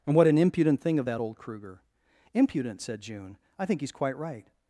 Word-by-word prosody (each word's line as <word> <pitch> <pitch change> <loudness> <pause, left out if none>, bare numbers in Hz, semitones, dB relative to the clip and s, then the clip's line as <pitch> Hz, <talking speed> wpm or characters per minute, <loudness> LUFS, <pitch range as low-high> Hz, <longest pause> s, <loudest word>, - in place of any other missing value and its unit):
And 145 - +1
what 165 0 +8
an 155 -1 +6
impudent 165 -4 +4
thing 165 -2 0
of 135 - -2
that 120 -1 -3
old 110 -1 -6
Kruger!" 100 -5 -15 0.5
"Impudent!" 145 - 0
said 110 -3 -9
June. 100 -2 -14 0.2
"I 190 - -4
think 200 -7 -1
he's 140 -2 -7
quite 135 -1 -4
right. 155 -9 -10
135 Hz, 215 wpm, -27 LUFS, 110-160 Hz, 0.5 s, what